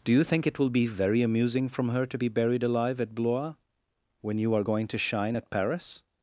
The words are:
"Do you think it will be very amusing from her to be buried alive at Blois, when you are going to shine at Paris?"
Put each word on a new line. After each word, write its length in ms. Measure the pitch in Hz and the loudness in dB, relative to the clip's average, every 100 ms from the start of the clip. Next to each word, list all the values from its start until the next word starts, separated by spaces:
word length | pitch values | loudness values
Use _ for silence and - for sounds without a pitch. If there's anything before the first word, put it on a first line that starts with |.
"Do 80 | - | 4
you 120 | 123 | 4
think 220 | 160 165 | 4 0
it 140 | 151 - | 0 0
will 100 | 135 | 2
be 180 | 123 117 | 2 0
very 340 | 98 98 117 | 2 2 4
amusing 460 | 117 113 120 123 131 | 4 2 2 0 -2
from 220 | 131 123 | -2 0
her 160 | 123 | 0
to 120 | 127 127 | -2 -2
be 120 | 123 | -2
buried 360 | 110 117 123 | 0 0 2
alive 360 | 120 120 120 127 | 0 0 -2 -2
at 160 | 110 113 | -6 -2
Blois, 400 | 117 123 151 156 _ _ _ _ _ _ | -2 -2 -4 -12 _ _ _ _ _ _
when 160 | 107 107 | -4 -2
you 160 | 110 | 2
are 100 | 110 | 0
going 260 | 101 107 110 | 0 -2 -2
to 100 | 110 | -4
shine 380 | - 110 104 | -2 -2 -2
at 160 | 117 - | -4 -4
Paris?" 540 | 104 98 170 - - _ _ | -4 -2 -4 -8 -18 _ _